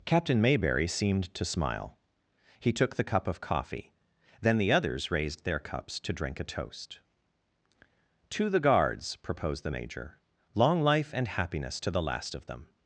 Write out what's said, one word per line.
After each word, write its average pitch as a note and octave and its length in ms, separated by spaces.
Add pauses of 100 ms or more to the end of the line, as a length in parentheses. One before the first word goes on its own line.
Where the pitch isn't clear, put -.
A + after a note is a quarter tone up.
Captain D#3+ 360
Mayberry E2+ 460
seemed F#2+ 460
to - 120
smile. A#1+ 520 (600)
He A#2 140
took B2+ 220
the B2 80
cup - 240
of F2+ 140
coffee - 500 (500)
then A2+ 160
the G2+ 140
others G2 400
raised D2+ 340
their D#2+ 140
cups - 400
to - 120
drink C#2 280
a - 40
toast. - 560 (1300)
"To G#3+ 180
the F#3 120
Guards!" E2+ 560
proposed D#2 460
the D#2 80
major. A#1+ 500 (360)
"Long D3+ 280
life D3 300
and A#2+ 140
happiness D#2 540
to F#2+ 100
the F2 120
last C2 320
of C2+ 120
them!" B1 200 (180)